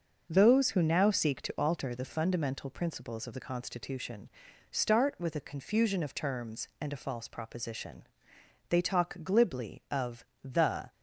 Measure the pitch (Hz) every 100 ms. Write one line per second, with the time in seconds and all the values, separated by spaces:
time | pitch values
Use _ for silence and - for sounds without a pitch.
0 | _ _ _ 165 214 262 262 185 160 170
1 | 208 - 151 135 - - 151 175 131 120
2 | 131 - 175 180 143 135 135 - 170 -
3 | 131 113 120 120 - 127 - 120 - 131
4 | - 107 - - - - _ - - 214
5 | 277 - 170 151 - 143 - 214 226 190
6 | 147 - 147 127 117 110 - _ 151 139
7 | - 120 - - 113 120 117 113 82 65
8 | - _ _ - - _ _ 175 - 185
9 | 170 - 156 208 220 127 107 - _ 143
10 | 123 120 - _ 135 127 143 87 - _